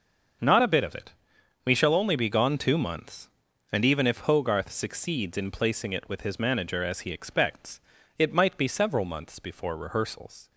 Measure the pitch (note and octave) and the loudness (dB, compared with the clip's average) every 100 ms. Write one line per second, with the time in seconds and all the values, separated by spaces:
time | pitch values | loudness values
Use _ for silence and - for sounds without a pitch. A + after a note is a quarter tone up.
0 | _ _ _ _ B2 G#3 A#3+ D#3+ F2+ - | _ _ _ _ 4 4 6 2 0 -8
1 | - _ _ _ _ _ - B2+ D3+ E3 | -16 _ _ _ _ _ 0 4 4 4
2 | G#3+ C#3+ A2 A2 B2+ D3 - D#3+ F2+ E2 | 2 0 2 4 4 2 0 0 0 -4
3 | - - - _ _ _ _ G#2 B2 C#3+ | -10 -18 -18 _ _ _ _ 2 4 4
4 | B2+ A#2 - D3+ B2 G2+ - - G#2+ - | 2 2 2 2 2 0 -2 -6 -6 -4
5 | - D3+ F#2 G2+ G2 - A2+ A2 G#2+ F#2 | -4 -4 -2 -4 -6 -2 -2 -2 -4 -6
6 | - G2 G#2 F#2 A#2 B2 E2+ F2+ F2 F2+ | -6 -6 -6 -2 -2 -2 -2 -4 -4 -4
7 | F#2 D#2+ - - G#2+ - - - _ _ | -8 -10 -4 0 0 -2 -16 -16 _ _
8 | _ - D#3 D#3 F#3 - C3+ - G#3+ C3+ | _ -2 0 2 0 0 -4 0 0 0
9 | F2+ D#2+ D#2+ - E2+ - F2 D#2+ D#2+ A2 | -2 -6 -10 -12 -12 -8 -6 -6 -4 -2
10 | A2 - - - - | -2 -6 -16 -20 -20